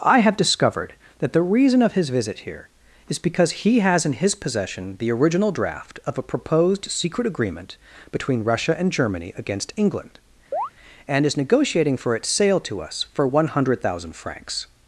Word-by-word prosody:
I 260 - +7
have 220 -3 +5
discovered 190 -5 +2 0.2
that - - -2
the 165 - +4
reason 250 +6 +5
of 220 - +2
his 185 -7 0
visit 125 -4 -3
here - - -13 0.4
is - - -4
because 175 -1 +2
he 225 +6 +3
has 180 -4 +4
in 150 - 0
his 195 +9 +1
possession 95 - -6
the 115 +3 -2
original 165 - +2
draft - - -6
of - - -5
a - - -3
proposed 180 +5 0
secret 205 +8 -2
agreement 115 - -5 0.3
between 125 -5 -2
Russia 115 +8 +1
and 185 +1 +1
Germany 95 - -2
against 100 -1 -6
England, 205 -4 -2 0.9
and 140 +1 +1
is 145 - +1
negotiating 155 - +2
for 120 -1 -1
its 115 - -4
sale 195 -4 +4
to - - -7
us - - -5
for 145 -2 +1
one 150 +5 +3
hundred 130 -5 0
thousand 85 -3 -5
francs. - - -8
160 Hz, 175 wpm, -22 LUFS, 120-195 Hz, 0.9 s, I